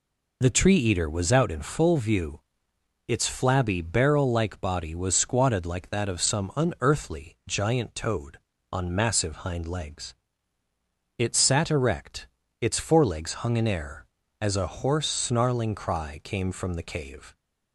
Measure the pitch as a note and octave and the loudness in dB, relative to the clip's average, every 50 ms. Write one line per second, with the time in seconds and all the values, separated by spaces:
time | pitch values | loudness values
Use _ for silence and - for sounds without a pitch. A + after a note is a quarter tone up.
0 | _ _ _ _ _ _ _ _ B2 B2+ - - - F3+ G3 F3+ A#2+ A2+ G#2 F2+ | _ _ _ _ _ _ _ _ 2 2 4 6 6 6 6 6 4 2 2 2
1 | E2 D2 D2+ E2+ F2 E2+ B2 C3 B2 - E2 D2+ D2+ - - - D#3+ F3 E3+ D3+ | 0 -2 -2 -2 2 4 4 4 4 2 -2 -8 -8 -8 0 2 4 4 4 2
2 | G#2+ A2 G#2+ F#2+ E2 D2+ D2+ - _ _ _ _ _ _ _ _ _ _ _ _ | 2 0 0 0 0 -4 -8 -14 _ _ _ _ _ _ _ _ _ _ _ _
3 | _ - A#2+ - - - - - - B2+ C3 C#3 B2+ G#2+ F#2+ F2 E2 E2 E2+ A2+ | _ -4 -4 -2 -2 -4 -4 0 2 2 4 4 2 2 -2 -2 -4 -2 2 2
4 | C3 C#3+ D3+ D3 C#3+ B2+ A#2 A2+ A2+ G2 - - - F#2+ F2+ F2+ E2 D#2 E2 E2+ | 4 4 4 4 2 2 2 0 0 -2 -4 -6 -4 -2 -2 -2 -4 -6 -6 -4
5 | F2+ F#2+ F2 - - - - B2 C3 C3+ A#2 F#2 E2 E2+ E2+ F2+ - - - G#2 | -2 0 0 0 0 2 2 4 4 4 2 0 -2 -4 -6 -6 -6 -4 -4 -4
6 | G#2 G2 F2+ F2 - - - G#2+ G2 F#2 - C#3 D#3+ F3 - _ - C3+ D3+ C#3+ | -2 -2 -2 -2 -2 0 0 0 -2 -2 -2 -2 -2 -2 -2 _ 2 2 2 2
7 | - - E2 D2 - - _ _ _ - - - G2+ G#2+ B2 B2+ A2 - _ - | -2 -10 -10 -10 -10 -16 _ _ _ -6 -4 -2 0 0 0 0 -2 -4 _ -6
8 | - A#2 G#2 D#2+ C#2+ C#2+ - - _ _ _ _ _ _ - F#2 F2+ F2 F2 F#2+ | -4 -2 -2 -2 -4 -10 -18 -20 _ _ _ _ _ _ -6 -4 -4 -2 0 2
9 | A2+ A#2 - - - E2 D2+ - - F#2 F2 F2 E2 E2+ F2 F2+ D#2 D2+ D2 - | 2 2 2 0 -2 -2 -6 -6 -6 -6 -4 -4 -4 -4 -6 -6 -8 -10 -12 -14
10 | - - - _ _ _ _ _ _ _ _ _ _ _ _ _ _ _ _ _ | -16 -16 -16 _ _ _ _ _ _ _ _ _ _ _ _ _ _ _ _ _
11 | _ _ _ - A#2 A2+ - - - - C3 C#3+ E3 - D#3 C#3 B2+ A#2 F#2 C#2+ | _ _ _ -2 -2 0 2 2 4 4 4 2 4 2 2 2 4 2 0 0
12 | - - - - - _ _ _ _ _ _ _ A#2+ G#2+ - - - - D#3+ E3 | -6 -14 -16 -16 -16 _ _ _ _ _ _ _ -2 -2 -2 -2 0 4 6 6
13 | C#3+ G#2 E2 D#2+ D#2+ - - - - A#2+ A#2 A#2 A2+ A2+ G2+ E2 D2 C#2+ - - | 6 4 0 -4 -8 -8 -8 -4 -2 0 0 2 2 0 0 -2 -4 -8 -12 -16
14 | - _ _ _ _ _ _ _ G#2+ G#2 F#2+ G2 F2+ - - - - B2+ D3 D#3 | -20 _ _ _ _ _ _ _ -2 -2 0 0 -2 -4 -6 -4 -2 0 0 0
15 | C#3+ - - - - - B2 A#2 A#2+ B2+ B2 A#2+ A2+ A2 G#2 - - - F2+ E2 | 0 -2 -2 -4 -2 0 2 2 2 2 0 0 -2 -2 -4 -4 -4 -4 -2 -2
16 | D#2 D2+ D2+ D2+ _ - - F#2+ F#2 F#2 F#2 - - F#2 F2 E2+ - - - E2+ | -4 -6 -10 -14 _ -6 -4 -2 -2 -2 -4 -4 -4 -4 -4 -6 -8 -6 -8 -8
17 | C#2+ C2+ C#2 - - - _ _ _ _ _ _ _ _ | -8 -8 -16 -18 -20 -20 _ _ _ _ _ _ _ _